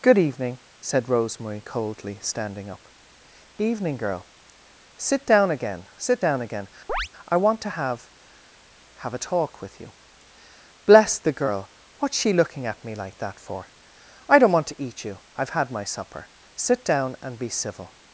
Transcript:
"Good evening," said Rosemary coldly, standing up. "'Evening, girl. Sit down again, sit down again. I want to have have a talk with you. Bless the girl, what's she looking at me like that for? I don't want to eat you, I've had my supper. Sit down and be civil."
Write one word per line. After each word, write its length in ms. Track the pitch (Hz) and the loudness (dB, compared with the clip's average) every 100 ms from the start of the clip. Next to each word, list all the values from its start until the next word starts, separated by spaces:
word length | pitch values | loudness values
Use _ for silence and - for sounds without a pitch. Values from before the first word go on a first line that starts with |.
"Good 140 | 254 208 | 8 6
evening," 400 | 156 127 127 123 - - | 6 0 -6 -6 -16 -14
said 300 | - 135 120 | -2 -2 2
Rosemary 520 | 120 113 - 110 104 | 2 2 -4 -8 -10
coldly, 560 | - 120 107 107 104 101 | -6 -4 -4 -6 -10 -8
standing 500 | - - 107 101 98 | -8 -6 -8 -8 -12
up. 180 | 95 - - - - - - - - | -14 -18 -20 -20 -20 -20 -20 -20 -4
"'Evening, 380 | 220 220 180 131 | -2 -2 -4 -2
girl. 280 | 107 90 - - - - - - - - | -4 -4 -8 -20 -20 -20 -20 -20 -20 -10
Sit 300 | - 277 - | -2 -2 4
down 240 | 214 190 | 4 4
again, 380 | 147 113 90 92 - | 0 -4 -8 -12 -10
sit 260 | - 247 | -2 0
down 220 | 170 135 | 0 0
again. 260 | 117 107 98 - - - - - - | -4 -8 -10 -16 -8 -6 -6 -14 -2
I 80 | 175 | 2
want 240 | 208 220 | 2 0
to 80 | 208 | -6
have 420 | 170 135 120 - - - - - - - - - - | -4 -4 -4 -10 -20 -20 -20 -20 -20 -20 -20 -20 -12
have 100 | 123 | -8
a 40 | 123 | -8
talk 420 | - 180 151 - | -2 -2 -2 -6
with 180 | 98 - | -16 -14
you. 140 | 87 - - - - - - - - - | -20 -20 -20 -20 -20 -20 -20 -20 -20 -6
Bless 340 | - 214 214 - | 8 8 8 0
the 140 | 165 | -2
girl, 380 | 135 139 98 98 - - - | 0 -2 -2 -8 -20 -20 -6
what's 200 | 277 - | -4 -2
she 140 | 220 | 2
looking 340 | 180 160 143 120 | 2 2 0 -8
at 160 | 104 | -6
me 100 | 117 | -10
like 260 | 107 95 - | -10 -10 -8
that 200 | 104 - | -10 -10
for? 320 | - 95 - - - - - - - | -10 -10 -10 -20 -20 -20 -20 -20 4
I 100 | 277 | 6
don't 120 | 233 | 8
want 160 | 170 147 | 4 0
to 140 | - | -8
eat 220 | 131 - | -10 -8
you, 140 | 107 95 - - | -10 -10 -14 -6
I've 140 | 135 | -4
had 200 | 165 131 | -2 -2
my 140 | 113 | -4
supper. 440 | 101 - 92 - - - - | -8 -10 -12 -14 -18 -20 -20
Sit 320 | - - 247 - | -8 -2 0 2
down 300 | 147 131 - | 0 -2 -6
and 180 | 131 117 | -12 -8
be 120 | 120 | -8
civil." 460 | - 110 98 87 - - | -6 -6 -8 -16 -20 -20